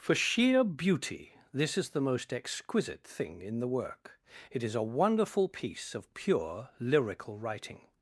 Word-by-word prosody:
For - - +3
sheer 260 +2 +6
beauty 180 - 0 0.2
this 150 +4 +1
is 190 - 0
the 150 - -1
most 130 -3 0
exquisite - - -2
thing 85 +3 -8
in 110 +4 -5
the 125 - -1
work: 125 -1 -5 0.3
it 130 -3 -4
is 115 0 -2
a 110 -1 -1
wonderful 200 - +4
piece - - -7
of - - -11
pure - - -1
lyrical 120 -4 +1
writing. 110 -1 -8
130 Hz, 155 wpm, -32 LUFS, 115-190 Hz, 0.3 s, sheer